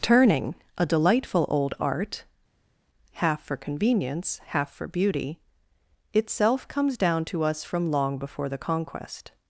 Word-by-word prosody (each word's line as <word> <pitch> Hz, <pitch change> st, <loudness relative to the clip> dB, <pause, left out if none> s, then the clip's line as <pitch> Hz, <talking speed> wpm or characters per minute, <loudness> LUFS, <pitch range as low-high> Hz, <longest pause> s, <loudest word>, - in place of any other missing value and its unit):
Turning, 240 Hz, -1 st, +6 dB, 0.2 s
a 175 Hz, -, +3 dB
delightful 175 Hz, -, +3 dB
old 140 Hz, -2 st, +1 dB
art, -, -, -2 dB, 0.9 s
half 155 Hz, -2 st, 0 dB
for 140 Hz, -, -4 dB
convenience, 165 Hz, -, -1 dB
half 145 Hz, -2 st, -1 dB
for -, -, -8 dB
beauty, 170 Hz, -5 st, -1 dB, 0.8 s
itself 220 Hz, +3 st, +2 dB
comes 280 Hz, -2 st, 0 dB
down 165 Hz, -5 st, +2 dB
to 165 Hz, -1 st, -3 dB
us 155 Hz, 0 st, 0 dB
from 175 Hz, -2 st, -2 dB
long 140 Hz, -1 st, +1 dB
before 140 Hz, +1 st, -5 dB
the 135 Hz, -, -4 dB
Conquest. 165 Hz, +3 st, -5 dB
165 Hz, 135 wpm, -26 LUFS, 145-205 Hz, 0.9 s, Turning